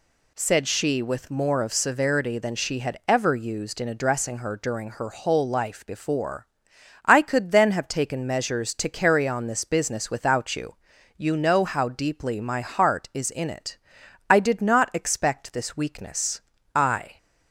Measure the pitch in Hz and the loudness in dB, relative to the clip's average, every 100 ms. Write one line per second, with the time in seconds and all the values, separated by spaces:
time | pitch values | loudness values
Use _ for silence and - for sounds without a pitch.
0 | _ _ _ - - 165 135 - 156 131 | _ _ _ -8 0 2 2 -2 0 -2
1 | 117 127 - 135 143 139 113 - 135 127 | -2 -6 -4 -2 0 0 0 -2 -4 0
2 | 135 147 123 117 120 117 - 131 123 - | 0 0 -2 -4 -4 -6 -4 -4 -4 -6
3 | - 233 202 127 113 110 107 - 120 113 | 0 2 2 0 -4 -6 -6 -6 -8 -2
4 | 131 139 - 120 117 104 127 113 110 110 | 0 0 -2 -6 -8 -6 -4 -6 -8 -8
5 | 113 - 175 160 131 123 113 - - 101 | -10 -6 2 2 2 -2 -2 -8 -14 -10
6 | - 143 78 69 _ _ _ _ - - | -4 -4 -4 -8 _ _ _ _ -20 -4
7 | - 262 302 262 185 208 214 190 147 165 | 6 8 8 0 4 6 6 2 -2 -4
8 | 139 131 127 131 - 120 113 - 165 - | -2 -4 -2 -2 -2 -4 -4 -6 -8 2
9 | 180 156 135 123 117 110 - 160 131 110 | 4 4 2 -4 -4 -6 0 0 0 -6
10 | - 120 135 131 - - - _ _ _ | -6 -2 2 2 0 -8 -10 _ _ _
11 | _ _ 156 156 156 185 185 151 123 127 | _ _ -2 2 4 4 2 0 -2 -2
12 | 143 151 131 110 120 123 117 - 175 98 | -6 -4 -6 -4 -4 -6 -4 2 2 2
13 | - 135 127 - 165 - - - _ - | -6 -8 -6 -6 -8 -8 -14 -18 _ -20
14 | - _ _ 202 208 214 208 240 - 165 | -20 _ _ 4 6 0 2 2 2 -4
15 | - - 151 131 - 120 - - 151 - | -4 -2 -2 -4 -10 -10 -8 -6 -6 -6
16 | - - - - _ _ _ 147 139 110 | -12 -6 -6 -8 _ _ _ 0 0 0
17 | - - _ _ _ | -6 -20 _ _ _